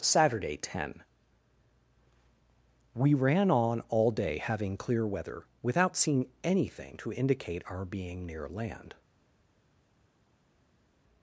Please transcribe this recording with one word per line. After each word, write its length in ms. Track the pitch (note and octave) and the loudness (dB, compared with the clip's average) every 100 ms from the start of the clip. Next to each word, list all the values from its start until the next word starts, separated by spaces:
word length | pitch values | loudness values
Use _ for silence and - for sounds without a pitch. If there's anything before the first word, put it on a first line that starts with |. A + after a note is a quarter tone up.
Saturday 540 | - F3 D#3 A2+ D2+ D2+ | 4 6 6 2 -4 -6
ten. 460 | - F#2 C#2+ - - _ _ _ _ _ _ _ _ _ _ _ _ _ _ _ _ _ _ | -6 -6 -6 -8 -20 _ _ _ _ _ _ _ _ _ _ _ _ _ _ _ _ _ _
We 180 | A2+ C#3 | 0 4
ran 380 | C#3+ C3 F3 G3 | 4 4 4 4
on 300 | C3 A#2 A#2 | 4 4 0
all 280 | - A2 A2+ | 0 4 4
day 300 | G#2+ F2+ D2+ | 2 -2 -2
having 360 | - G#2+ G2+ | -2 -2 -2
clear 300 | F#2+ - A#2 | -4 0 0
weather 400 | A2 F#2+ D#2 B1 - _ | 0 -4 -6 -10 -14 _
without 340 | A#2+ E3 F3+ | -2 0 0
seeing 300 | - - C3+ B2+ _ | 0 0 0 -2 _
anything 540 | E3 F#3+ G#2+ - C2+ - | 0 2 0 -6 -14 -10
to 160 | - | -8
indicate 480 | G#2+ C3+ C3+ - F2 - | -2 0 0 -2 -8 -6
our 180 | F2+ | -8
being 400 | F#2 G2 F2+ F2+ | -6 -6 -6 -8
near 240 | F2 D#2+ C#2+ | -8 -8 -8
land. 460 | F2+ G#2+ C#2+ - - _ _ _ _ _ _ _ _ _ _ _ _ _ _ _ _ _ _ _ _ _ _ | -6 -6 -8 -14 -20 _ _ _ _ _ _ _ _ _ _ _ _ _ _ _ _ _ _ _ _ _ _